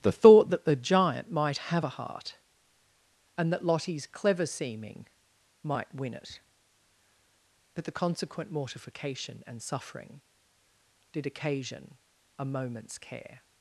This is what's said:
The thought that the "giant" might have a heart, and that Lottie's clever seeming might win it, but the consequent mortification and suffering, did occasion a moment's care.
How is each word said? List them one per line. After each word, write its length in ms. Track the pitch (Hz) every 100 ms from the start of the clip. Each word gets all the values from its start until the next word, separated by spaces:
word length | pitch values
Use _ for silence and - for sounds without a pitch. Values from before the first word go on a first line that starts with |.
The 100 | 202
thought 380 | - 226 214 -
that 160 | 175
the 100 | -
"giant" 560 | 139 120 185 180 127 -
might 260 | 165 151
have 300 | 135 - 170
a 60 | 151
heart, 480 | - - - - - _ _ _ _ _ _ _ _ _ -
and 160 | 165
that 120 | 175
Lottie's 420 | 175 160 - 156 -
clever 380 | - 202 180
seeming 640 | 160 - 135 110 110 - - _ _ _ _ _
might 300 | 156 131 -
win 180 | 135 135
it, 280 | 113 - - _ _ _ _ _ _ _ _ _ _ _ _ _
but 100 | -
the 60 | -
consequent 600 | - 175 170 - - -
mortification 920 | 156 131 - - - 143 131 - - -
and 160 | 117
suffering, 580 | - 135 - - - 143 _ _ _ _ _ _ _ _ _
did 120 | 160
occasion 720 | 139 - 156 139 127 - - 139 _ _ _ -
a 60 |
moment's 540 | 135 135 127 113 110 -
care. 440 | - 120 - 123 _ _